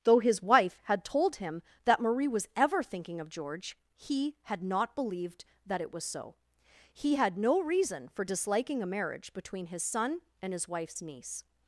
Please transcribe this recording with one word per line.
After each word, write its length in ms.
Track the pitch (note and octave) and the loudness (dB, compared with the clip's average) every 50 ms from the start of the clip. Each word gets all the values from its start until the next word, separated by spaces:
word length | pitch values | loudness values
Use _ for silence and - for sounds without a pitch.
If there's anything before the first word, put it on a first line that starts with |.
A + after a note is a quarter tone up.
| _ | _
Though 160 | A3+ A#3 A#3+ | 8 6 8
his 220 | G#3+ A#3+ G#3+ - | 8 4 2 2
wife 400 | F3+ F#3+ A#3+ B3+ F#3+ F3+ - - _ | 4 6 6 6 6 4 -4 -8 _
had 200 | - G#3 G3 - | 0 0 0 0
told 320 | - - C#4+ F4 G4 C#4+ | -2 0 2 2 2 0
him 240 | - G3 D#3+ D#3 E3+ _ _ _ _ _ | -2 -6 -6 -6 -6 _ _ _ _ _
that 160 | A#3+ A#3 - | 4 4 4
Marie 260 | A#3+ A3+ A#3 C4 C#4+ | 4 2 2 2 0
was 200 | C#4+ A#3 G#3 - - _ | 0 0 -2 -4 -4 _
ever 260 | G#3+ C4+ D4+ F#4 F#4 | 2 2 4 4 0
thinking 380 | C4 - - F3+ E3+ - E3+ E3+ | 0 -2 -6 -8 -8 -6 -8 -8
of 100 | D#3 D#3+ | -8 -8
George, 480 | - E3+ D3 C#3+ D3+ F3+ - - - _ _ _ _ | -8 -8 -6 -6 -8 -8 -10 -14 -16 _ _ _ _
he 400 | _ - - D4 C4+ C#4 D4+ D4 _ _ | _ -6 -2 -2 0 0 -2 -4 _ _
had 200 | - F#3 E3+ F3+ | -6 -6 -4 -2
not 320 | F#3 F#3+ F#3+ A3+ A#3 _ | -2 0 0 0 -2 _
believed 500 | - C4+ A3 F#3 F3 F3 F3 E3+ - - _ _ _ _ | -4 -4 -2 -2 -4 -6 -8 -8 -14 -20 _ _ _ _
that 160 | F#3+ G3+ F3 | -6 -4 -4
it 120 | D#3+ - - | -4 -6 -6
was 100 | E3+ - | -8 -8
so. 320 | - - D3+ A2 - - _ _ _ _ _ _ _ - - - _ _ | -6 -8 -8 -10 -12 -16 _ _ _ _ _ _ _ -20 -20 -20 _ _
He 220 | - - C#4+ D4 | -4 0 2 4
had 220 | C#4 B3 G3 F3 | 4 2 2 2
no 240 | F#3+ G#3 A#3+ D4+ F#4+ | 0 2 4 4 2
reason 480 | F4+ D4+ F4 F#4+ F#4+ C4 F#3 C#3 B2 C3 | 2 2 2 2 0 0 -2 -8 -10 -10
for 160 | _ - G3 | _ -6 -4
disliking 560 | F3+ G3 F3+ - G#3 G3+ A3 C4 - D4 B3+ | -4 -2 -4 -2 0 0 0 0 0 -4 -2
a 60 | G3 | -2
marriage 460 | F3+ F#3+ G#3 F#3+ D#3 A#2+ C#3+ - - _ | -2 -2 -2 -4 -4 -6 -8 -12 -12 _
between 340 | F#3+ - - - F#3+ F3+ | -12 -10 -8 -10 -10 -8
his 160 | E3 F3 E3+ - | -8 -6 -6 -4
son 380 | - - A3+ A3+ C4 D#4+ F4 _ _ _ _ | -2 0 0 0 0 -2 -6 _ _ _ _
and 120 | - F#3+ | -6 -6
his 160 | F#3 F3 - - | -4 -4 -4 -4
wife's 340 | F3 E3+ E3 D#3+ - - | -4 -6 -6 -6 -10 -12
niece. 420 | F3+ D#3+ C#3+ B2 - - - - - _ _ _ _ | -12 -12 -12 -12 -14 -12 -12 -14 -14 _ _ _ _